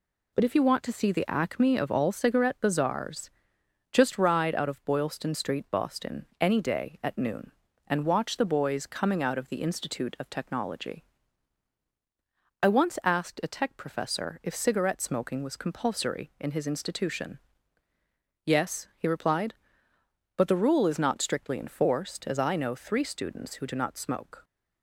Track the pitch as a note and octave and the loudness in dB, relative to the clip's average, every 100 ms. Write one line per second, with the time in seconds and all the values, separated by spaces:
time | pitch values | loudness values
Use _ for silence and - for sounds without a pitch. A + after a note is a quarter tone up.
0 | _ _ _ - A#3+ D4+ C4 B3+ - - | _ _ _ 0 2 4 4 4 0 0
1 | G#3 F3 - C#3+ E3 - C4 C4 C#3+ - | 0 0 -2 -2 -2 2 2 2 2 2
2 | D3+ - B3 B3 B3 - G#3+ E3 C3 - | 2 2 2 2 0 0 0 2 0 -2
3 | - - - _ _ _ _ _ _ - | -8 -10 -16 _ _ _ _ _ _ 4
4 | C4 - F3+ E3+ D#3+ - C#3+ C#3 - C#3+ | 4 4 4 4 2 0 -2 -4 0 2
5 | D3+ - D#3 D#3 - C#3 - G2 - - | 2 -2 -4 -2 -2 -4 0 -2 -2 -6
6 | - C#2+ - _ F3 A3+ D3 D#2 C2 - | -10 -10 -12 _ 2 2 0 -4 -6 -8
7 | C#3 - B2 A1+ - _ _ _ _ D3 | -6 -4 -4 -4 -12 _ _ _ _ -2
8 | D3+ F3+ A3+ - D#3+ D3+ C#3 C#3 - - | 2 0 0 -2 0 2 0 -2 -6 -2
9 | G3 F#3+ C3 C3 C3+ - D#3+ - - - | 0 0 0 -2 -6 -4 -4 -4 -8 -6
10 | B2 - - - - B2+ F#2+ F2 - - | -6 -6 -8 -8 -4 -4 -4 -6 -10 -12
11 | _ _ _ _ _ _ _ _ _ _ | _ _ _ _ _ _ _ _ _ _
12 | _ _ _ _ _ _ G3 A3 E4+ - | _ _ _ _ _ _ 4 4 2 0
13 | F#3 F3 F3 - - - C4+ - D3 - | 0 0 -2 -8 -10 -4 -6 -6 -8 -6
14 | - - - E3 F3 - - G#3 F#3 - | -4 -4 -6 -6 -8 0 0 2 0 -2
15 | - B2+ B2 C3 C3+ - F#3 - A#3+ - | -4 -4 -4 -6 -6 -6 -8 -2 -4 -2
16 | B2 - - _ C#3+ D3+ D3 D3+ - - | -4 -4 -10 _ -4 -4 -4 -4 -6 -4
17 | E3+ - - - _ _ _ _ _ _ | -4 -4 -10 -12 _ _ _ _ _ _
18 | _ _ _ _ - D3+ F#3 - - _ | _ _ _ _ 2 2 2 -6 -12 _
19 | E3 E3 D#3+ D#3 A3 - _ _ _ _ | -2 2 2 2 0 -8 _ _ _ _
20 | _ _ _ - F#3 F3+ A#3 D#4+ F#3 D3+ | _ _ _ 0 4 6 6 6 4 4
21 | C#3+ - - C#3+ - C3 - - C#3+ B2+ | 0 0 -2 -2 -2 -6 -6 2 2 2
22 | F#3+ - - C3+ C#3 F3+ B2+ B2 - A#3 | -2 -10 -4 0 0 0 -2 -6 -2 -2
23 | D4 - F2+ - - - C3 B2+ B2+ - | -2 -4 -6 -6 -12 -8 -6 -2 -4 -4
24 | - B2+ - - _ _ _ _ | -4 -6 -6 -20 _ _ _ _